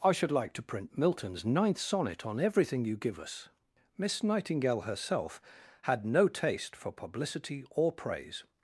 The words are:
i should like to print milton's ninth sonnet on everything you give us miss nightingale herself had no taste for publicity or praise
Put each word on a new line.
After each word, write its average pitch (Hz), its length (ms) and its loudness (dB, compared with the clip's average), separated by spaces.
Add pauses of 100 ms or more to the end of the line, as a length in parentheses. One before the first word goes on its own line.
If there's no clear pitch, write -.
i 190 100 8
should 165 180 2
like 127 220 0
to 120 100 -8
print - 340 -6
milton's 101 480 0
ninth 170 340 4
sonnet 135 460 -2
on 110 160 -4
everything 160 460 2
you 107 100 0
give 107 240 -4
us - 300 -12 (480)
miss 196 260 -2
nightingale 143 560 2
herself 98 640 -4 (400)
had 117 240 0
no 151 200 6
taste - 480 -2
for - 160 -8
publicity - 800 -8
or 160 220 2
praise 80 520 -8 (200)